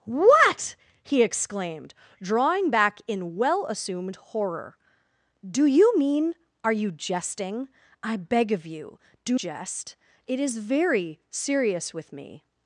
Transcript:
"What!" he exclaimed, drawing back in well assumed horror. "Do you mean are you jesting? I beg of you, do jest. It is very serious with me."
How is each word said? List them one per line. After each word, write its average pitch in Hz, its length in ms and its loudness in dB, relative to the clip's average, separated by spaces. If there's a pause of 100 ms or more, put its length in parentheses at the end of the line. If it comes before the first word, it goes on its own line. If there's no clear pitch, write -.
"What!" 415 680 4 (280)
he 269 180 2
exclaimed, 175 720 -4 (280)
drawing 277 480 0
back 208 380 2
in 180 280 -6
well 269 320 0
assumed 185 480 -8
horror. 185 600 -6 (720)
"Do 233 180 2
you 370 320 6
mean 302 360 2 (300)
are 226 100 0
you 214 180 -2
jesting? 190 800 -6 (340)
I 220 140 -4
beg 220 340 0
of 170 140 -2
you, 160 340 -14 (260)
do 247 140 0
jest. 175 640 -6 (300)
It 254 140 -4
is 262 180 -2
very 220 600 0 (100)
serious 233 600 -2
with 160 200 -12
me." 143 320 -16 (220)